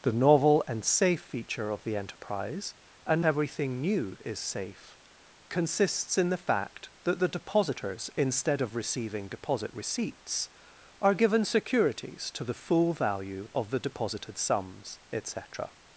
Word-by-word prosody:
The 130 - +3
novel 145 +5 +7
and 115 -4 -4
safe 180 - +5
feature 115 -3 -5
of 105 - -5
the 110 -2 -3
enterprise 100 - -6 0.3
and 160 +1 +3
everything 145 -4 0
new 175 - 0
is - - -5
safe - - -6 0.5
consists 175 +4 +1
in 180 -2 +4
the 185 - +1
fact 175 - -2
that 175 0 0
the 180 - +4
depositors 195 +3 -1
instead 140 0 +2
of 120 -2 -2
receiving 110 -3 -3
deposit - - -4
receipts, - - -3 0.5
are 195 0 +6
given 225 0 +4
securities 225 +2 +1
to - - -6
the - - -4
full 170 -1 +3
value 100 -6 -3
of 110 -6 -2
the 130 - 0
deposited - - -5
sums, 95 -1 -2
et - - -5
cetera. - - -7
145 Hz, 145 wpm, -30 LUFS, 110-180 Hz, 0.5 s, novel